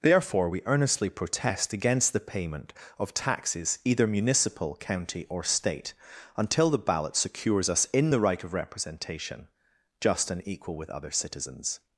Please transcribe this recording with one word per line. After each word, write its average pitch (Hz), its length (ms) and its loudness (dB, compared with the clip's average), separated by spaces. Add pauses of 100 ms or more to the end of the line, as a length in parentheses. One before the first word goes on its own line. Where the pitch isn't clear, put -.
Therefore 156 480 4
we 90 160 -2
earnestly 131 440 2
protest - 640 -2
against 123 380 2
the 107 80 0
payment 80 540 -6 (240)
of - 160 -4
taxes, - 720 -2
either 123 220 4
Municipal, 104 680 0
County, 90 520 -6
or 87 140 -4
State, - 500 -2 (440)
until 160 320 2
the 143 100 2
ballot 80 360 0
secures - 540 0
us 87 240 2
in 143 200 4
the 123 100 4
right 92 220 2
of 87 100 -8
representation, - 960 -8 (500)
just - 320 4
and 90 160 -2
equal 90 300 -8
with 78 120 -8
other 76 220 -10
citizens. 65 720 -6 (160)